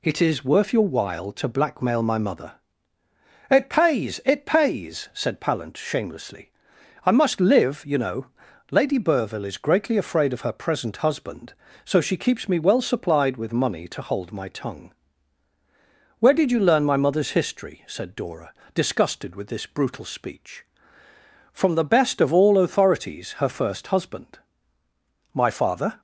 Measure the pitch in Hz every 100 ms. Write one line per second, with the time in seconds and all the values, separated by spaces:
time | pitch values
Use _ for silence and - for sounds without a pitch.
0 | 165 - 165 143 127 170 208 233 208 127
1 | 98 85 95 - 135 120 147 - 123 117
2 | 113 110 104 80 80 - _ _ _ _
3 | _ _ _ _ _ 269 277 - 339 262
4 | 123 - - 294 - 320 285 127 82 80
5 | - - 131 95 - 110 80 - - 135
6 | 98 80 - - - _ _ _ - -
7 | - 226 302 - 185 269 131 147 143 139
8 | 101 101 - _ - _ _ 147 190 262
9 | 156 135 110 107 101 95 139 190 - 226
10 | - 165 143 123 123 - - 156 117 -
11 | 156 - - - - - _ - - 185
12 | - 185 - 240 - 175 160 247 247 247
13 | - 151 135 123 113 117 127 82 85 -
14 | - 107 90 104 95 - 120 82 87 _
15 | _ _ _ _ _ _ _ _ _ _
16 | _ _ 233 285 277 240 185 156 147 139
17 | 143 151 143 170 - - 76 78 - -
18 | 90 - 87 82 82 _ - - - -
19 | 190 - 95 92 101 113 - - 135 -
20 | 107 - 107 - - - _ _ _ _
21 | - _ _ _ _ - 190 160 156 240
22 | 254 - 139 170 208 196 180 - 196 165
23 | - 78 95 - 135 - 117 95 - 190
24 | - 95 - - _ _ _ _ _ _
25 | _ _ _ 135 120 - 110 90 175 -